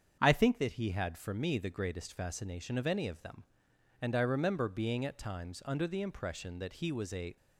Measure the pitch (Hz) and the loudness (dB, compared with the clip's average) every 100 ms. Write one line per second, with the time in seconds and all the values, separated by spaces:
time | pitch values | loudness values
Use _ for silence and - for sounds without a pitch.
0 | _ _ 139 147 240 240 127 - 110 92 | _ _ 6 8 6 6 0 2 0 2
1 | 87 82 - 101 160 127 95 - 92 85 | 0 -2 -4 -2 0 0 -2 -2 -2 -2
2 | - - 90 - 92 87 - 123 135 196 | -8 -6 -4 -4 -6 -6 -4 -2 0 0
3 | 127 80 - - - _ _ _ _ _ | -2 -6 -12 -14 -18 _ _ _ _ _
4 | 120 120 123 135 175 185 113 95 113 120 | 0 2 4 4 2 2 0 0 0 0
5 | 139 - 113 92 87 90 - 143 170 190 | -2 -4 -6 -6 -6 -8 -4 -2 0 -2
6 | 196 - 90 - 92 90 92 - 170 127 | -4 -4 -6 -4 -8 -6 -6 -4 -2 -2
7 | 98 95 87 - _ | -2 -4 -6 -8 _